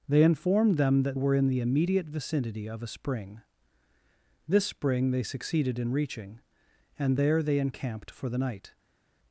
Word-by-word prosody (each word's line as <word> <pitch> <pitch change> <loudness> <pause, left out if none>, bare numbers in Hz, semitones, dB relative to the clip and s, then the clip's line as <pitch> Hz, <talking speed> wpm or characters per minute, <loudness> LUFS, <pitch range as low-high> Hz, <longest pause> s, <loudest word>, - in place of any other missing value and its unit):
They 150 +2 +6
informed 180 +5 +4
them 135 -1 +4
that 135 0 -2
were 140 +1 +1
in 135 0 +3
the 130 -1 +1
immediate 160 +9 +1
vicinity 125 -8 -4
of 115 +1 -9
a 115 - -7
spring." 110 -5 -7 1.1
This 205 +2 +4
spring 130 -7 0
they 130 0 0
succeeded 130 +1 -2
in 120 0 -2
reaching, 115 -7 -4 0.6
and 135 -1 +1
there 150 +3 +3
they 145 -2 +1
encamped 130 -5 -4
for 130 - -7
the 125 - -4
night. 125 -7 -4
135 Hz, 160 wpm, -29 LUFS, 120-150 Hz, 1.1 s, They